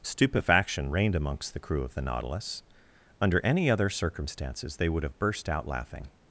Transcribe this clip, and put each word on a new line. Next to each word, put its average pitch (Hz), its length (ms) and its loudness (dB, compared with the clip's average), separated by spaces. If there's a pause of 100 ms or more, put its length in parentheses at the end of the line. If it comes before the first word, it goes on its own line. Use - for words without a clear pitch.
Stupefaction 87 880 2
reigned 95 240 2
amongst 73 380 -2
the 73 60 -8
crew 73 240 -2
of 60 120 -8
the 71 60 -4
Nautilus. 64 640 -6 (560)
Under 92 240 4
any 156 260 2
other 101 200 4
circumstances - 880 -6
they 85 120 2
would 80 140 0
have 71 160 -6
burst 104 300 -2
out 76 180 -2
laughing. - 440 -8 (180)